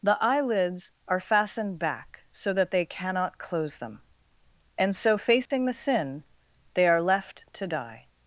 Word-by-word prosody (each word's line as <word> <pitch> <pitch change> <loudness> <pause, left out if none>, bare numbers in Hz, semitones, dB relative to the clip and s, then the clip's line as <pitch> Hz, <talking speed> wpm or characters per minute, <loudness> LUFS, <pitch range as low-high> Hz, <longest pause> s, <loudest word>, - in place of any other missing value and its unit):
The 205 +1 +4
eyelids 220 -9 +1 0.2
are 185 0 +1
fastened 210 0 +1
back 160 -2 -5
so 195 - -1
that 190 -1 +1
they 180 -2 +2
cannot 185 +1 -4
close 155 -4 -4
them, 110 -3 -12 0.7
and 190 +1 +2
so 220 +2 +5
facing 250 +4 +2
the 250 - 0
sin 155 - -1 0.5
they 180 -1 +5
are 170 0 +5
left 190 +2 0
to 195 -1 -7
die. 120 - -7
190 Hz, 155 wpm, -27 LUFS, 170-215 Hz, 0.7 s, so